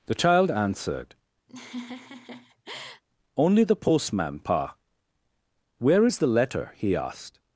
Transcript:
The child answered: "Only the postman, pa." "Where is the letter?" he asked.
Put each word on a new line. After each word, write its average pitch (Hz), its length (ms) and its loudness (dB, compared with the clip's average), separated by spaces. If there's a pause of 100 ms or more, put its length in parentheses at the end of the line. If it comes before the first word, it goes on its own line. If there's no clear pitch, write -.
The 113 80 -2
child 175 340 4
answered: 98 640 -4 (2250)
"Only 190 260 4
the 214 140 2
postman, 92 640 -2
pa." 78 380 -2 (1000)
"Where 180 280 4
is 240 140 0
the 156 80 2
letter?" 117 500 0
he 98 180 0
asked. - 460 -8 (160)